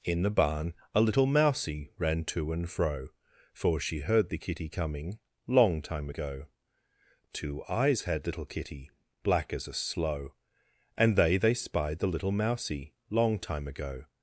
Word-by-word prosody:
In 85 0 0
the 100 - +2
barn 80 -3 +2 0.2
a 105 - +7
little 125 +5 +5
mousie 135 - +2
Ran 80 -1 0
to 80 -1 -2
and 85 +1 -3
fro; 70 -6 -2 0.4
For 80 -3 +1
she 75 +2 -2
heard 110 +9 +3
the - - -4
kitty 80 - -5
coming, 80 +4 -5 0.3
Long 120 -10 +6
time 75 -1 -5
ago. 70 -1 -6 0.9
Two 75 0 -6
eyes 135 0 +2
had 80 -3 -2
little 80 -2 -4
kitty, 70 -1 -9 0.3
Black - - +2
as - - -4
a - - -10
sloe; 75 -4 -2 0.6
And 115 -2 +5
they 85 +3 +6
they 110 +4 +5
spied 75 -9 -2
the - - +1
little 95 +2 -1
mousie, 105 - -2 0.2
Long 110 -1 +3
time 75 -5 -5
ago. 70 -2 -7
80 Hz, 160 wpm, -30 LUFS, 75-105 Hz, 0.9 s, a